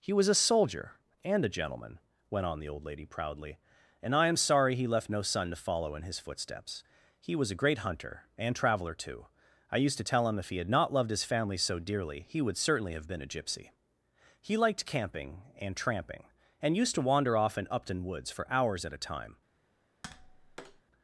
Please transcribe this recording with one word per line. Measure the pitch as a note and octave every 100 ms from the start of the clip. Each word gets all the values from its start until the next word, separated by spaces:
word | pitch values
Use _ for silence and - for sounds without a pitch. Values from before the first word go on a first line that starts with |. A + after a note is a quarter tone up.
He | -
was | G3+ G3
a |
soldier | G3+ - A3+ D#3+ F2 - - _ _
and | F3+ G3+
a | A2+ F#2
gentleman," | D#2 A#1+ A1+ B1 _ _ _
went | G#2 F2+
on | D#2
the | D2+
old | D2
lady | D2+ D2
proudly, | D#2 - D2+ D2 D2+ D2 _ _ _ _
"and | A2+
I | C#3+
am | E3 E3
sorry | - C#3+ C3
he | B2+ B2
left | A2+ -
no | G#2
son | G2+ A2 F2
to |
follow | E2+ - E2+ D#2+
in | D2+
his | E2+ E2+
footsteps. | - C#2 - - - - _ _ _ _
He | -
was | E3 A#2
a | F#2
great | C#3+ D3+
hunter | - E2 - - -
and | - A#2
traveler, | B2 B2+ G#2+ E2+
too. | D#2+ - A#1+ - _ _ _ _
I | A#2
used | C#3 -
to |
tell | G#2+ B2+ A#2
him | G#2
if | -
he | F#2
had | F2
not | C3+ E3
loved | C3+ A2+
his | G#2+
family | - A#2 G#2+ F#2+
so | - F2
dearly, | E2+ G#2 E2 C#2+
he | - D#3+
would | B2
certainly | F2+ - C#3 F#2+
have | D#2+ D#2
been | F2
a | C2+
gypsy. | D#2+ - - - _ _ _ _ _ - _
He | -
liked | A3 A3+ -
camping | - C#3+ G2+ D#2+ C#2 E2+ - -
and | G2
tramping, | F2+ - G#2 - - - _ _ _
and | D3 F3+
used | B3
to | -
wander | B2+ C#3 C3
off | A2 G#2+ -
in | G2
Upton | B2+ - F2+
Woods | F2+ D#2+ -
for | - -
hours | C3 B2 F#2
at | E2+
a | D2+
time. | - D2 A1 G#1 _ _ _ _ _ _ - - - - - - - - _ _